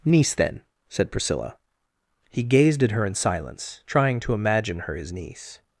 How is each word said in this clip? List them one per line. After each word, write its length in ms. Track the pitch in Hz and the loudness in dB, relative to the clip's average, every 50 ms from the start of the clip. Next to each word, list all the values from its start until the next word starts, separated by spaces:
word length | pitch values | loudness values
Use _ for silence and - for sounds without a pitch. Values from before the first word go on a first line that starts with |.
| _ | _
"Niece, 300 | 156 170 160 139 - - | 6 6 6 4 4 2
then," 300 | - 82 80 - - _ _ _ _ _ _ | 0 -2 -2 -2 -10 _ _ _ _ _ _
said 220 | - - 95 - | -2 -2 -2 0
Priscilla. 460 | - 78 - - 78 64 57 60 - _ _ _ _ _ _ _ _ _ _ _ _ _ _ _ | -2 -6 -2 -2 -2 -4 -4 -8 -12 _ _ _ _ _ _ _ _ _ _ _ _ _ _ _
He 100 | - 127 | -6 -4
gazed 400 | 120 120 131 131 147 156 151 139 | 0 4 4 6 6 6 4 4
at 100 | 131 113 | 2 2
her 140 | 104 113 107 | 2 0 -2
in 80 | 98 95 | -2 -2
silence, 680 | - - 113 90 85 73 62 - - - - - - _ | -2 -2 -2 -2 -2 -6 -10 -12 -14 -16 -16 -16 -20 _
trying 360 | - - 147 139 135 127 117 | 0 0 2 2 2 0 -2
to 120 | - - | -2 -2
imagine 480 | 120 104 107 107 107 110 107 - 87 85 | -2 0 0 2 2 2 0 -2 -6 -6
her 140 | - - 76 | -6 -8 -8
his 180 | - 76 78 | -8 -8 -10
niece. 480 | 87 92 82 - - - - - - _ _ _ _ _ | -10 -10 -12 -12 -14 -18 -20 -20 -20 _ _ _ _ _